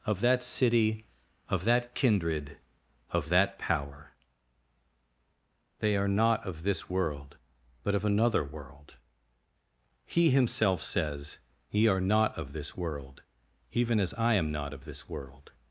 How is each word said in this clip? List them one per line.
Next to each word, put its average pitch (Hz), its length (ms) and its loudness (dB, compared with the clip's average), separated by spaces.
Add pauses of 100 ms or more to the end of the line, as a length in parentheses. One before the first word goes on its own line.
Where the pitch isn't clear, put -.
Of 98 160 0
that 123 220 2
city, 110 640 0 (440)
of 90 160 0
that 120 280 0
kindred, 82 640 0 (540)
of 80 180 0
that 90 300 2
power, 71 520 -4 (1700)
they 107 160 0
are 98 120 0
not 110 380 2
of 82 180 -6
this 95 260 -2
world, 76 480 -4 (460)
but 101 120 0
of 98 100 -2
another 104 380 2
world. 71 540 -12 (1080)
He 170 240 2
Himself 117 540 2
says, 73 560 -4 (320)
Ye 107 160 4
are 95 140 2
not 107 360 2
of 71 160 -8
this 73 240 -6
world, 73 440 -6 (500)
even 117 280 0
as 95 140 0
I 113 220 0
am 80 160 0
not 76 220 -4
of 69 120 -12
this 73 240 -10
world. 69 420 -10 (180)